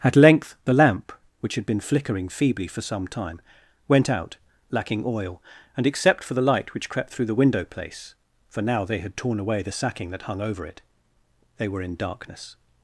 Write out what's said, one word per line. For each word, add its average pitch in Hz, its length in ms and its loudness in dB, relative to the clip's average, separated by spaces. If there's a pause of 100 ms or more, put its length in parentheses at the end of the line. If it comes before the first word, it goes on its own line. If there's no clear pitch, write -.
At 131 120 4
length 156 400 8 (100)
the 127 80 2
lamp, 127 400 4 (300)
which - 140 -6
had 110 100 -4
been 104 160 0
flickering 104 480 -2
feebly 117 380 -2
for - 120 -10
some 98 260 -6
time, 87 360 -8 (460)
went 139 200 6
out, 95 300 -4 (340)
lacking 117 340 -2
oil, 101 360 -6 (340)
and 127 100 -2
except - 380 2
for - 100 -8
the 127 140 2
light 123 260 0
which - 160 -8
crept - 220 -6
through 120 140 -2
the 110 140 0
window 110 260 4
place, - 480 -14 (340)
for - 140 -6
now 110 240 0
they 104 140 -4
had 92 180 -10
torn 117 220 -4
away 101 220 -2
the 95 120 -8
sacking 101 380 -6
that 95 100 -10
hung 98 180 -8
over 101 260 -6
it, - 160 -18 (760)
they 110 100 -4
were 95 140 -6
in 90 140 -8
darkness. - 600 -10 (280)